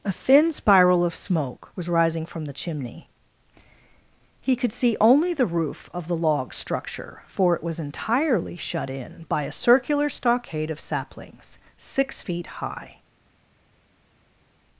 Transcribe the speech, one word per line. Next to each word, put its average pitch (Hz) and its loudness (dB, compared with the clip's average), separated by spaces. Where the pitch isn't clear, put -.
A 202 -2
thin 302 4
spiral 180 4
of 175 0
smoke - -2
was 170 -6
rising 165 2
from 160 -8
the 143 -8
chimney. 135 -6
He 262 2
could 240 0
see 233 2
only 294 6
the 285 2
roof 165 -2
of 165 -6
the 175 0
log 151 0
structure, - -8
for 180 2
it - -6
was 165 -4
entirely 208 -2
shut 139 -4
in 143 -10
by 151 0
a 143 -4
circular 285 2
stockade 233 -2
of 151 -6
saplings - -8
six - -2
feet 170 -6
high. - -10